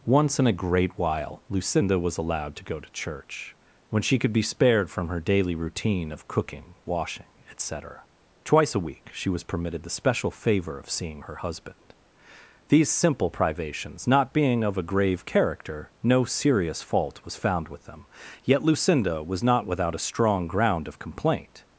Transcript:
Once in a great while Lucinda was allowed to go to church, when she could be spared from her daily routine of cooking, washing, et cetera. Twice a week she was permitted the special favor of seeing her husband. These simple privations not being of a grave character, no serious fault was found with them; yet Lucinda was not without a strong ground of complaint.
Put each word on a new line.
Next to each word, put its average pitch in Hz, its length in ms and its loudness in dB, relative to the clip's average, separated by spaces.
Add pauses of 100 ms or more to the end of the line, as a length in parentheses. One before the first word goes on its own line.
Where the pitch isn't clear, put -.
Once 139 340 4
in 131 80 6
a 117 40 6
great 90 460 2
while 78 500 -2
Lucinda 98 520 2
was 87 180 -2
allowed 80 380 -4
to - 80 -16
go 82 160 -6
to - 120 -18
church, - 640 -12 (340)
when 107 120 2
she 131 160 2
could 113 160 0
be 110 80 4
spared 110 480 4
from 87 200 -4
her 87 100 -2
daily 92 340 2
routine 82 580 -2
of - 160 -14
cooking, - 460 -6 (120)
washing, - 420 -6 (240)
et - 80 -20
cetera. - 440 -10 (400)
Twice 151 300 4
a 107 60 0
week 78 340 -8
she - 160 -4
was 87 140 -2
permitted 85 400 -6
the 85 80 -10
special 120 400 0
favor 85 480 -2
of 65 100 -16
seeing 78 320 -8
her 73 140 -14
husband. - 400 -8 (920)
These 151 180 6
simple 131 420 2
privations 78 760 -2
not 131 240 2
being 123 320 2
of 101 140 0
a 92 40 -2
grave 95 440 0
character, 80 680 -2 (100)
no 127 220 4
serious 104 580 0
fault 82 440 -2
was - 100 -12
found 87 320 -2
with - 160 -16
them; 76 240 -18 (340)
yet 127 200 2
Lucinda 127 600 2
was 90 220 -4
not 120 220 2
without 87 300 -2
a - 100 -6
strong 101 420 2
ground 92 400 0
of - 100 -12
complaint. - 680 -4 (120)